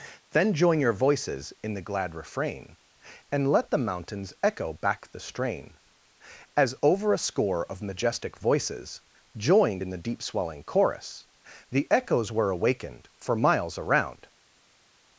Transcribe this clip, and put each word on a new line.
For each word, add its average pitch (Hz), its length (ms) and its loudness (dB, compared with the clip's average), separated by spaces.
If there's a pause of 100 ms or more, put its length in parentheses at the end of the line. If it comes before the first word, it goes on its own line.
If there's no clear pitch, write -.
(300)
Then 185 240 2
join 165 240 4
your 123 140 4
voices 98 680 0
In 107 140 -4
the 98 60 -6
glad 92 340 -4
refrain, 98 640 -8 (540)
And 139 200 2
let 214 180 2
the 220 80 0
mountains 98 640 -4
Echo 104 320 -2
back - 380 -4
the - 80 -12
strain. 107 580 -6 (800)
As 131 240 4
over 196 320 4
a 190 60 0
score 95 480 0
of 95 160 -8
majestic 98 560 -4
voices 104 640 -2 (340)
joined 113 460 4
in 92 80 -4
the 92 100 -6
deep 117 240 -6
swelling 82 400 -4
chorus, - 640 0 (460)
the 135 180 0
echoes 123 400 2
were 107 200 2
awakened 90 680 -2
for - 180 -2
miles 113 420 0
around. 90 520 -2 (920)